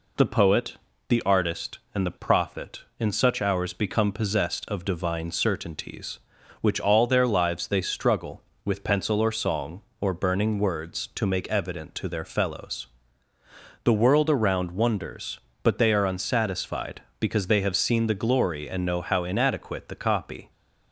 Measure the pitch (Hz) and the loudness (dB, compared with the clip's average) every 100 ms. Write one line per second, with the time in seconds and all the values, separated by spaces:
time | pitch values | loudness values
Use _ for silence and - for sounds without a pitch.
0 | _ - 127 - 98 107 - - _ _ | _ 0 2 6 6 4 0 -16 _ _
1 | _ 120 - 95 85 82 - - _ 101 | _ 0 4 4 2 -4 -8 -14 _ -2
2 | 90 - - 98 85 - 73 - - _ | -2 -2 2 2 2 -6 -12 -14 -20 _
3 | 110 - 127 - 101 92 90 - 101 - | -2 2 0 2 0 0 -2 -4 -2 0
4 | 104 98 104 101 85 - - 98 95 85 | 0 0 -2 0 -2 -4 -6 -4 -2 -2
5 | 87 82 85 - 113 95 85 78 - - | -2 -2 -4 -2 -2 -2 -6 -10 -12 -12
6 | - - _ _ - - 110 - 101 107 | -12 -14 _ _ -20 -2 0 0 2 4
7 | 120 127 127 95 87 87 - 98 90 - | 4 2 4 2 2 -2 -2 -2 -2 -2
8 | 127 104 82 73 _ _ - 95 - 101 | 0 0 -2 -12 _ _ -4 -4 0 -2
9 | - 107 110 - 95 78 71 90 _ _ | 0 0 0 -2 -2 -2 -6 -12 _ _
10 | 101 87 92 92 110 104 98 80 82 - | -2 0 0 0 0 0 0 -2 -8 -10
11 | - - 101 95 - 104 90 82 78 - | -10 -4 -2 -2 -2 -2 -2 -8 -10 -8
12 | 92 82 80 - 90 76 - - - _ | -6 -6 -4 -2 -2 -4 -10 -12 -14 _
13 | _ _ _ _ _ - - - - 107 | _ _ _ _ _ -20 -20 -4 0 4
14 | 120 151 156 139 104 92 92 90 117 104 | 6 4 4 2 2 2 0 0 0 0
15 | 82 58 - - _ _ 117 104 113 104 | -4 -10 -14 -14 _ _ 0 4 2 4
16 | 98 92 - 120 107 90 - 67 53 - | 2 -2 -2 0 0 -4 -6 -6 -6 -12
17 | _ _ 104 110 92 107 98 90 - 117 | _ _ 0 0 2 2 2 -2 0 0
18 | 113 98 113 127 98 76 71 92 90 87 | 0 0 2 2 2 -2 -4 -2 0 -2
19 | 85 92 90 101 135 95 - 73 - - | 0 -2 0 0 0 -2 -6 -10 -8 -4
20 | 113 101 - 65 - _ _ _ _ | -2 -2 -4 -12 -14 _ _ _ _